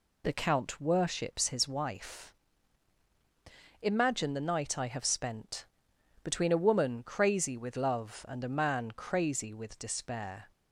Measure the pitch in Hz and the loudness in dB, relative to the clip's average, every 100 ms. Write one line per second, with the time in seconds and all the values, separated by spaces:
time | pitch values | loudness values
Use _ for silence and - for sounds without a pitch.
0 | _ _ - - - 139 113 - 143 180 | _ _ -4 0 2 2 0 -4 2 4
1 | 175 - 117 - - 127 - 135 147 95 | 4 0 -6 -2 -2 0 -2 0 -4 -6
2 | - - - _ _ _ _ _ _ _ | -12 -14 -18 _ _ _ _ _ _ _
3 | _ _ _ _ - - - _ 208 214 | _ _ _ _ -20 -20 -20 _ 0 4
4 | 254 247 147 139 151 170 143 - 123 127 | 2 2 0 0 0 0 0 -2 -2 -2
5 | - - 127 110 - - - _ _ _ | -2 0 -2 -6 -10 -12 -12 _ _ _
6 | _ - - - 170 170 196 214 135 117 | _ -8 -6 2 4 6 6 6 4 0
7 | - - 202 202 143 120 123 127 135 120 | -8 2 4 4 -2 -4 -6 0 0 0
8 | 110 - - 123 123 139 151 131 113 - | -4 -12 -10 -6 -2 0 0 0 -4 -8
9 | - 185 165 139 107 107 113 - 110 - | -2 2 2 0 -6 -10 -10 -10 -6 -6
10 | - 117 101 95 104 _ _ | -4 -6 -6 -8 -16 _ _